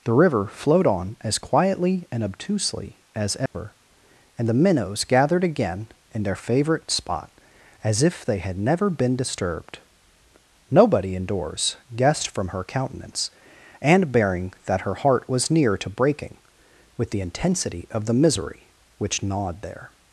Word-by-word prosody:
The 115 - 0
river 140 - +5
flowed 155 - +3
on 95 +3 -1
as 110 -2 0
quietly 185 -1 +1
and 115 -2 -3
obtusely 200 - -4
as 105 -4 -2
ever, - - -7 0.6
and 115 -1 -2
the - - +2
minnows 125 - +3
gathered 145 +8 +4
again 115 - -2 0.2
in 110 -3 -5
their 100 -2 -2
favourite 145 - 0
spot - - -2 0.5
as 110 +2 +1
if 170 +3 +1
they 100 - -1
had 95 0 -7
never 165 - +1
been 130 -7 0
disturbed. 125 -1 -5 0.9
Nobody 95 0 +6
indoors 95 -1 -2 0.2
guessed 135 +5 +3
from 100 -3 -5
her 95 +1 -6
countenance 130 +7 -4 0.5
and 170 0 +5
bearing 95 -5 +1
that 95 -1 0
her 100 - -3
heart 135 -3 +2
was 125 +2 +1
near 145 -12 +4
to 95 - -7
breaking 125 +9 -1 0.6
with - - -3
the 100 - -3
intensity 95 - -3
of 110 -1 -4
the 115 - -1
misery 130 -5 +1 0.3
which - - -2
gnawed 95 -3 -5
there. - - -13
120 Hz, 150 wpm, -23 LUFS, 100-155 Hz, 0.9 s, Nobody